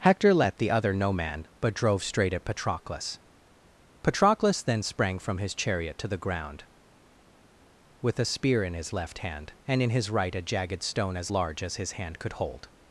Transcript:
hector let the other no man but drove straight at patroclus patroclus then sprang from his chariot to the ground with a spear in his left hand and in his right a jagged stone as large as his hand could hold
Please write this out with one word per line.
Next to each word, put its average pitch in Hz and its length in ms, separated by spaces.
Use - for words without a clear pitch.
hector 190 320
let 135 240
the 107 140
other 107 240
no 98 180
man 80 340
but 113 160
drove 104 280
straight 92 300
at 87 100
patroclus - 760
patroclus 202 640
then 113 180
sprang 95 380
from 98 180
his 98 160
chariot 85 460
to - 80
the 95 100
ground 80 460
with 123 160
a 120 80
spear 123 360
in 87 120
his 82 180
left 87 260
hand 76 360
and 131 140
in 123 80
his 113 220
right 95 240
a 92 80
jagged 92 400
stone 95 340
as 90 160
large 87 320
as 90 140
his 95 160
hand 82 260
could - 160
hold 65 360